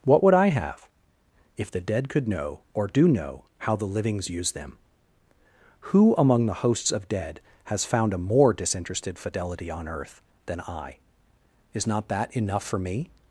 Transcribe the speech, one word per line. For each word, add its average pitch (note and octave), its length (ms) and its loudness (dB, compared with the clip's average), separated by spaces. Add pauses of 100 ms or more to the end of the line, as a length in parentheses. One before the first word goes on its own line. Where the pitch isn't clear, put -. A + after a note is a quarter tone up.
'What - 200 6
would F#3+ 100 8
I F#3+ 140 6
have? G#2 420 -4 (680)
If - 120 -6
the F#2 120 -6
dead A2+ 280 -2
could C3 180 0
know, D2 340 -4 (120)
or G#2 140 -2
do C#3 200 4
know, D2+ 380 0 (140)
how A2 160 0
the G#2 100 -4
livings G2+ 440 -2
use F2 240 -4
them, C#2+ 260 -14 (1040)
who G#3+ 300 6
among B2 300 4
the G#2 100 -2
hosts - 360 0
of G#2 160 -6
dead E2 320 -6 (260)
has - 200 -4
found A2+ 280 0
a F#2 40 -4
more A2 360 4
disinterested - 680 -6
fidelity F2 500 -8
on D#2+ 180 -8
earth C#2 340 -10 (260)
than F2 140 -6
I? D2 360 -12 (760)
Is G#2+ 120 -6
not G#2+ 240 -2
that G#2 260 -4
enough G2+ 280 -2
for - 160 -4
me? F#2 320 -6 (200)